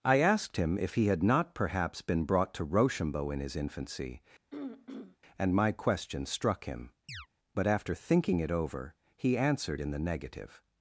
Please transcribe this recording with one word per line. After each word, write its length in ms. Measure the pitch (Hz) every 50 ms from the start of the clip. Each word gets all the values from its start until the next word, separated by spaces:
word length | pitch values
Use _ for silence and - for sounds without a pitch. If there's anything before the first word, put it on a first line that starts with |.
| _
I 140 | 123 131
asked 400 | 135 156 185 214 208 - - -
him 220 | - 87 80 87 -
if 160 | 92 90 -
he 120 | 117 110
had 140 | 101 98 80
not 320 | 87 104 127 151 170 - _
perhaps 480 | - 107 82 90 95 87 - - -
been 220 | - - 90 82 80
brought 320 | 71 95 90 92 - -
to 80 | - 87
Rochambeau 680 | 73 80 101 127 131 - - 92 78 69 73 71 71
in 100 | 71 71
his 160 | 69 69 69
infancy, 680 | 78 73 73 - 71 67 - - - 69 64 64 65 _ _ - _ _ _ 277 294 277 262 220 - _ - - - 226 190 _ _ _ - _
and 160 | - 98 95 90
my 200 | 98 107 107 98
question 520 | - - 123 101 - - - - 71 69
struck 380 | - - - - 113 95 - -
him; 280 | - 65 60 62 62 _ _ _ - - - - _ _ _ _ _ _
but 120 | 101 92
after 280 | 104 104 104 - - 85
thinking 480 | - - - 170 180 165 - 92 85
it 100 | 80 76
over, 420 | 85 85 80 71 - 67 65 73 _ _ _ _ _
he 220 | _ - 127 123
answered 440 | 113 131 147 143 - - - 76 71
in 120 | 71 73
the 80 | 71 73
negative. 640 | 80 87 82 69 65 65 - - 50 - - - _ _ _ _